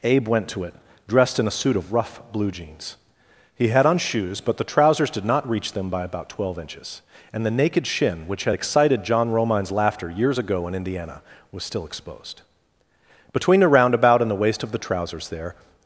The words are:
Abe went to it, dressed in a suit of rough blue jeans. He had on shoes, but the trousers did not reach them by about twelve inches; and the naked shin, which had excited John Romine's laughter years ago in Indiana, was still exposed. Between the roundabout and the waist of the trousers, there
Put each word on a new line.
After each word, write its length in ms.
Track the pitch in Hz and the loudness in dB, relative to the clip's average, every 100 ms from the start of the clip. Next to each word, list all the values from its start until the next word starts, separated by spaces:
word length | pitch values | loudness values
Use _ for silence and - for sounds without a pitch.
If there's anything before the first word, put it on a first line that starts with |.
Abe 240 | 120 131 110 | 2 2 2
went 200 | 113 92 | 0 -2
to 140 | 104 | -8
it, 100 | 87 - _ _ - | -8 -12 _ _ 0
dressed 320 | 123 123 - | 4 4 2
in 80 | 110 | -2
a 100 | - | 0
suit 180 | 135 | 0
of 180 | 107 87 | 0 0
rough 280 | 117 - - - | -2 -2 -12 -10
blue 200 | 107 101 | -4 -4
jeans. 460 | 87 80 76 - - _ _ _ _ _ | -4 -14 -16 -18 -18 _ _ _ _ _
He 120 | _ 117 | _ 2
had 180 | 127 | 4
on 140 | 143 175 | 4 2
shoes, 420 | - 117 90 98 | -2 -4 -4 -4
but 160 | - 110 | -4 -4
the 60 | |
trousers 480 | - - 151 156 147 | 0 4 4 4 0
did 140 | 107 | -2
not 220 | 104 139 135 | 0 0 0
reach 260 | 110 - | -4 -4
them 160 | 101 95 | -6 -4
by 140 | 90 | -4
about 260 | 90 87 78 | -6 -8 -10
twelve 280 | - 95 85 | -6 -6 -6
inches; 460 | 78 82 - - _ - - | -12 -16 -16 -18 _ -20 -10
and 140 | 110 | -4
the 60 | 110 | -2
naked 340 | 120 156 175 | 2 2 0
shin, 380 | 131 - 131 82 | -2 -2 -2 -2
which 200 | 82 98 | -8 -4
had 100 | - | -2
excited 500 | 95 - 147 151 123 | -2 0 2 4 2
John 280 | 98 117 117 | 2 0 2
Romine's 420 | 113 113 104 95 | 0 2 0 0
laughter 360 | 98 104 - 85 | 0 0 0 -8
years 300 | 87 127 127 | -2 0 0
ago 300 | 104 92 87 | -2 -4 -2
in 80 | |
Indiana, 480 | 92 92 92 82 - _ - _ | -6 -6 -8 -10 -14 _ -20 _
was 140 | 95 | -14
still 220 | - 110 80 | -10 -8 -10
exposed. 560 | - - 60 - - _ _ _ _ _ _ _ _ _ | -14 -14 -16 -18 -20 _ _ _ _ _ _ _ _ _
Between 280 | - - 190 | -2 4 6
the 80 | 180 | 8
roundabout 520 | 139 123 120 120 120 | 8 6 6 6 6
and 100 | 113 | 2
the 60 | 98 | 2
waist 260 | 107 110 | 0 0
of 80 | 113 | -6
the 80 | 110 | -8
trousers, 500 | - 90 85 82 - | -4 -4 -4 -10 -10
there 260 | 82 82 - _ _ | -10 -10 -12 _ _